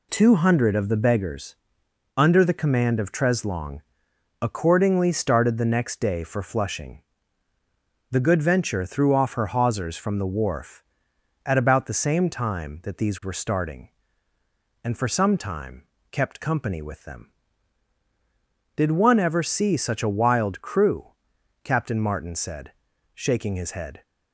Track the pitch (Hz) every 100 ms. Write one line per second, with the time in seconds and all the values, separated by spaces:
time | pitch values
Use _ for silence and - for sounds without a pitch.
0 | _ - 220 196 185 170 117 104 101 110
1 | 120 117 92 69 - _ _ _ _ _
2 | _ - 151 175 175 170 156 123 120 113
3 | 98 - 127 120 104 87 73 71 _ _
4 | _ _ _ _ 113 - 165 180 196 185
5 | 180 170 - 120 120 113 117 117 120 -
6 | 110 85 80 104 95 113 98 - 67 60
7 | _ _ _ _ _ _ _ _ _ _
8 | _ 127 131 170 151 185 - 101 92 -
9 | 143 135 131 - 101 123 123 101 85 80
10 | 110 101 95 98 107 73 - - _ _
11 | _ _ _ _ - 135 123 131 - 110
12 | 147 165 180 - 117 90 76 78 - 90
13 | 107 95 95 - - 95 82 65 - _
14 | _ _ _ _ _ _ _ _ 117 117
15 | 123 - 196 202 101 80 65 67 _ _
16 | _ - 131 - 151 160 113 82 76 76
17 | - 62 57 _ _ _ _ _ _ _
18 | _ _ _ _ _ _ _ - 151 160
19 | 226 233 175 165 156 - 208 160 - 113
20 | 110 101 117 123 104 92 - - 202 90
21 | - _ _ _ _ _ - 127 - 113
22 | 107 98 82 82 - 76 67 _ _ _
23 | _ - - 117 107 92 87 92 76 78
24 | _ _ _